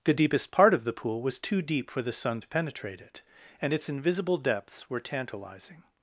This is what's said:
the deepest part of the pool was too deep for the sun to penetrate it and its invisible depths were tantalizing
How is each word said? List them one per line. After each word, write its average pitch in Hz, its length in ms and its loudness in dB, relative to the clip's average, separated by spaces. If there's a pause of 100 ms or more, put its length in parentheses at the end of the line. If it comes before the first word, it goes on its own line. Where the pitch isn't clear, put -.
the 156 100 4
deepest 147 380 2
part 196 220 8
of 123 100 0
the 117 100 -2
pool 113 280 -4
was 131 160 -2
too 190 240 -2
deep 147 300 -4
for 135 100 -4
the 120 100 -2
sun 117 300 -2
to - 80 -12
penetrate 131 540 -6
it - 220 -18 (380)
and 147 120 0
its 156 160 -2
invisible 175 480 0
depths 127 520 -2
were 120 120 -2
tantalizing 107 840 -8 (200)